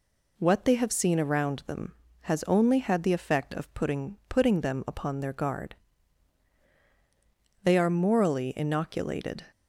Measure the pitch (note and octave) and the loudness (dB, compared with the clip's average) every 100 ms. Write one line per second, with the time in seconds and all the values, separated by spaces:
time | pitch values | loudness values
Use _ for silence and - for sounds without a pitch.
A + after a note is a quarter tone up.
0 | _ _ _ _ E3+ G3+ - B3 A#3+ - | _ _ _ _ 2 2 2 2 0 0
1 | F3+ E3 C#3+ D3 C#3+ C#3 - D#3 - - | 2 2 2 0 0 -4 -8 -10 -10 -14
2 | _ _ - D#3 - F#3+ A#3 C4 B3 F3+ | _ _ -4 -4 2 2 4 2 0 0
3 | F3+ F3 - C#3+ - - - - D3+ C#3+ | 0 -2 0 -2 -2 -10 -10 -6 -4 -2
4 | C#3 G3+ _ C4 B3+ F#3 C#3+ C3 B2+ - | -6 -12 _ 2 2 2 0 -4 -6 -6
5 | D3 C#3 C#3 C3+ C#3+ B2 - - _ _ | -6 -4 -6 -4 -4 -4 -10 -16 _ _
6 | _ _ _ _ _ _ _ _ _ _ | _ _ _ _ _ _ _ _ _ _
7 | _ _ _ _ _ _ F#3 F3+ F3 F3 | _ _ _ _ _ _ 2 4 4 2
8 | F#3 A#3 F#3 C3+ B2+ - D3+ D3+ E3 - | 2 4 2 2 -4 -2 -2 -2 -2 -6
9 | - - - - - _ | -4 -6 -6 -10 -14 _